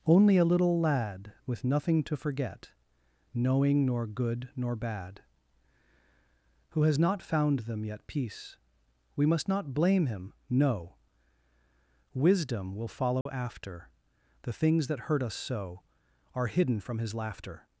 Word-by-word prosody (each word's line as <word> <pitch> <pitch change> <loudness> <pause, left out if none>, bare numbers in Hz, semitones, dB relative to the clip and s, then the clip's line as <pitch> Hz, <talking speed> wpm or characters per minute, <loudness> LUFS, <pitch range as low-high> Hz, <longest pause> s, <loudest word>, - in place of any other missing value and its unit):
Only 190 +4 +8
a 175 - +6
little 175 0 +4
lad 110 - -1
With 125 -1 -5
nothing 150 +4 +2
to 150 - -3
forget, 140 -2 -5 0.6
Knowing 135 +3 +3
nor 120 -2 -1
good 120 +2 -3
nor 120 -2 -2
bad 105 -4 -7 1.5
Who 155 - +1
has 155 -2 +4
not 170 +4 +2
found 150 -3 +1
them 110 -1 -6
yet; 105 0 -9
peace 125 -8 -6 0.6
We 145 - +3
must 160 0 +2
not 195 -8 -1
blame 175 +2 +4
him, 100 -4 -7 0.2
no! 125 - +1 1.2
Wisdom 130 - +2
will 115 +2 -5
follow 130 +3 -2
after, 115 -9 -8 0.5
The 120 - -5
things 160 +1 +2
that 145 -5 -3
hurt 150 +1 0
us 120 -4 -3
so 100 -7 -6 0.5
Are 125 -1 -1
hidden 125 -6 +1
from 115 +4 -6
his 110 -2 -4
laughter. 110 -2 -8
130 Hz, 140 wpm, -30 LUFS, 115-155 Hz, 1.5 s, Only